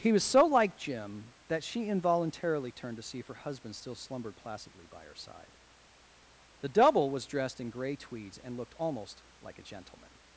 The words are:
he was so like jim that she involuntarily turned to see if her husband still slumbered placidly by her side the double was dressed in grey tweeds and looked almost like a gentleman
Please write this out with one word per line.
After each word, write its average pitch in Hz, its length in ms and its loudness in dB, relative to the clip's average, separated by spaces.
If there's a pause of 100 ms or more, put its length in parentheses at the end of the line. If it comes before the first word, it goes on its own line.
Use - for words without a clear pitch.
he 226 100 6
was 208 120 6
so 277 240 8
like 233 320 4
jim 107 560 -8 (140)
that 160 140 0
she 226 280 -4
involuntarily 170 800 0
turned 120 240 -10
to 113 60 -12
see - 160 -10
if 120 80 -10
her - 180 -14
husband 127 320 -10
still 127 180 -12
slumbered 113 400 -10
placidly 98 520 -14
by 82 180 -18
her 73 100 -18
side - 440 -18 (1000)
the 139 80 -8
double 202 420 6
was 135 160 -4
dressed 135 340 -4
in 120 120 -6
grey 131 240 -4
tweeds 104 420 -12
and 123 180 -10
looked 120 200 -10
almost 135 480 -6 (160)
like 101 180 -14
a - 60 -18
gentleman - 560 -18 (160)